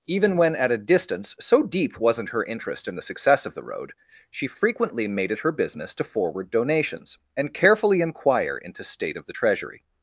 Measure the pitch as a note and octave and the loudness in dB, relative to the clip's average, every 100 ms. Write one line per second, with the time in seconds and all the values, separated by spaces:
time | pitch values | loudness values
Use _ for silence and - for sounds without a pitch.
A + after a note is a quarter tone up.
0 | - F#3+ G3+ F3+ E3 G#2+ B2+ A#2 G#2 F#3 | -2 2 2 4 2 2 0 0 2 2
1 | - F#2 G#2 - - C4 - G3 D3+ - | 2 -6 -6 -8 4 4 4 -2 -2 2
2 | A2+ A#2 G2+ A#2 G2+ A2+ - C#2 - F2+ | 2 2 -2 -4 -4 -6 -6 -8 -8 -10
3 | - - C#3 C#3 F#2 C#2+ A#1+ G1+ C#2 - | -10 -2 4 4 2 -10 -10 -10 -12 -16
4 | _ _ _ - C3+ - A3 A3 A3+ A#2 | _ _ _ -8 -8 0 0 0 -4 -2
5 | G#2+ G2 F#2+ G#2+ D#3+ D3+ E2 D#2 D#2+ - | -2 -2 -2 -2 -2 0 -4 -4 -10 -6
6 | - A2+ F2 F2+ F#2 A2+ B2 D#3 - - | -4 -2 -2 -4 -2 0 2 0 0 -6
7 | - - _ - C#3+ - F#3 G#3+ G#3 F#3+ | -10 -12 _ -6 -6 2 4 6 4 2
8 | E3 - C#3+ A#2 D#2 C#2 - - - - | 2 2 2 2 0 -6 -10 -10 -10 -4
9 | F2 D#2 - - A2+ F#2+ C2 - _ _ | -6 -6 -12 0 2 2 -4 -14 _ _